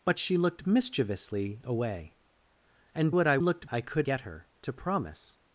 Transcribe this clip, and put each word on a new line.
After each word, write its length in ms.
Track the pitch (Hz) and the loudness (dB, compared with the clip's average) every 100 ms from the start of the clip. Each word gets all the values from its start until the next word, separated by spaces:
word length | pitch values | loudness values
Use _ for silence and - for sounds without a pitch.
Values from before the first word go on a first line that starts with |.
But 120 | - 175 | 0 0
she 200 | - 180 | 2 2
looked 280 | 175 170 | 2 0
mischievously 960 | 185 233 247 - 104 98 - 101 101 107 | 2 2 2 -2 0 -2 -4 -2 -2 -6
away, 520 | 127 117 117 92 78 _ _ _ _ _ _ _ _ | -4 -2 -2 -4 -10 _ _ _ _ _ _ _ _
and 180 | 160 156 | 0 2
what 160 | 175 160 | 4 4
I 100 | 139 | 4
looked 280 | 175 175 - | 4 0 -2
I 80 | 120 | -4
could 260 | - 156 | -2 -2
get 180 | 139 131 | 0 -2
her 260 | 98 80 - _ | -4 -14 -18 _
to 100 | - | -10
promise. 680 | - 175 196 82 76 - - _ | -6 -2 -2 -2 -10 -18 -20 _